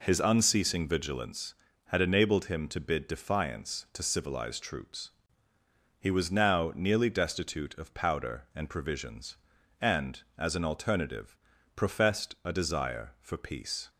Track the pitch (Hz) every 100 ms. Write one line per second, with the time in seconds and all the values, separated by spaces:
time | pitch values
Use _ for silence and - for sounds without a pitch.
0 | - 85 101 113 110 107 92 87 78 80
1 | 73 65 58 - - - _ _ _ 90
2 | 90 98 107 101 - 82 76 85 71 78
3 | 71 80 - 101 78 57 - - - -
4 | - 92 76 64 58 57 - 64 - -
5 | - _ _ _ _ _ _ _ _ _
6 | 98 92 85 98 104 90 82 - 92 110
7 | 120 98 85 - 85 80 71 - 78 -
8 | 87 73 62 60 - - 76 87 71 71
9 | 64 55 - - _ _ _ _ 117 82
10 | 67 - _ - 82 87 80 78 - 98
11 | 71 58 52 _ _ _ _ - 101 -
12 | 107 101 - - 85 87 78 80 65 58
13 | 55 - - - - 65 - - -